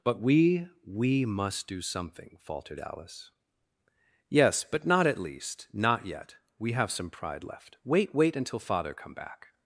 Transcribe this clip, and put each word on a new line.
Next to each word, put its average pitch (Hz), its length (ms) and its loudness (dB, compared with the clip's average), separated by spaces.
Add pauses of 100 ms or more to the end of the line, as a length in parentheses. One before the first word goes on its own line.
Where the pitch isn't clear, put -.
"But 117 160 2
we 165 480 4 (180)
we 127 400 0
must 98 420 -2
do 92 140 -8
something," - 580 -8
faltered 73 400 -10
Alice. 73 520 -14 (960)
"Yes, 143 340 6
but - 220 -4
not 180 220 4
at 117 120 2
least, 73 520 -10
not 110 340 0
yet. 80 320 -10 (200)
We 113 140 -4
have 117 200 0
some 87 180 -6
pride 76 340 -8
left. - 400 -16
Wait 175 300 0
wait 156 220 4
until 127 240 -4
father 82 340 -2
come - 200 -14
back." - 340 -14 (180)